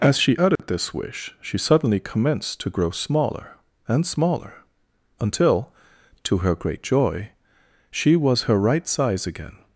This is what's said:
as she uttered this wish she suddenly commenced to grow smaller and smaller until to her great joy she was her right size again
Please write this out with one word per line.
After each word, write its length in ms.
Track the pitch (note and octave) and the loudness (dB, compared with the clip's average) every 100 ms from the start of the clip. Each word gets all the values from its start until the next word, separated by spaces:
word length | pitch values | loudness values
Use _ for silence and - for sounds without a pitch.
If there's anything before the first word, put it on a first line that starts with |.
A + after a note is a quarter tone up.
as 160 | C#3 C3+ | 4 4
she 180 | - A#2+ | 2 2
uttered 320 | F#3 E3 - | 2 0 -2
this 260 | F2 - | -6 -4
wish 400 | - - - - _ | -8 -10 -12 -16 _
she 160 | - - | -8 -6
suddenly 420 | - D#3 C#3 G2+ | 2 2 4 0
commenced 600 | - A2 C3 D3 - - | 0 0 0 -2 -6 -8
to 100 | G#2 | -6
grow 200 | F#2+ F2 | -2 -2
smaller 680 | - - D3+ C3 - - - _ _ - | -2 -2 -2 -2 -4 -14 -20 _ _ -2
and 180 | A#2+ E3+ | 0 0
smaller 480 | - E3+ D3+ - - _ _ _ _ _ _ | 0 0 -2 -8 -20 _ _ _ _ _ _
until 520 | G#2+ - E3 F#2 - _ _ _ _ _ | -4 2 4 4 -2 _ _ _ _ _
to 140 | - F#2+ | -2 0
her 160 | F#2 | 0
great 280 | E2+ F2 - | 0 -4 -6
joy 480 | - C3 A2+ E2 G#2+ _ _ _ _ _ _ | 0 2 2 -2 -10 _ _ _ _ _ _
she 240 | - D3 | -2 2
was 280 | E3+ C#3 A#2+ | 4 4 0
her 180 | - G#2 | 2 2
right 260 | G#2 D#3 - | 4 0 -2
size 400 | - C3 F#2 F2+ | -2 0 -2 -6
again 300 | E2 D#2+ - _ | -10 -14 -18 _